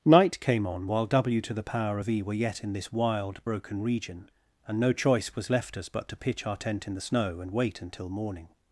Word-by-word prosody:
Night 170 Hz, +3 st, +10 dB
came 115 Hz, -6 st, +2 dB
on 90 Hz, +1 st, -5 dB
while 110 Hz, +2 st, +2 dB
w 125 Hz, -2 st, +3 dB
to 120 Hz, -, -5 dB
the 110 Hz, -, -3 dB
power 105 Hz, -2 st, -2 dB
of 100 Hz, -, -5 dB
e 110 Hz, -2 st, +1 dB
were 105 Hz, +1 st, -5 dB
yet 115 Hz, +1 st, -1 dB
in 105 Hz, -, -3 dB
this 100 Hz, -2 st, -6 dB
wild, 110 Hz, -4 st, -1 dB
broken 105 Hz, -2 st, -4 dB
region, 105 Hz, -5 st, -3 dB, 0.4 s
and 110 Hz, 0 st, -2 dB
no 125 Hz, +1 st, +5 dB
choice 125 Hz, -7 st, +3 dB
was 115 Hz, +1 st, -6 dB
left 125 Hz, -2 st, +1 dB
us -, -, -8 dB
but -, -, -5 dB
to -, -, -9 dB
pitch -, -, -3 dB
our 105 Hz, -1 st, -2 dB
tent 105 Hz, 0 st, -4 dB
in 100 Hz, -, -5 dB
the 95 Hz, -, -7 dB
snow 100 Hz, -7 st, 0 dB
and 90 Hz, +1 st, -8 dB
wait 115 Hz, -3 st, 0 dB
until 90 Hz, +1 st, -9 dB
morning. 95 Hz, -4 st, -6 dB
110 Hz, 240 wpm, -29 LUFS, 100-115 Hz, 0.4 s, Night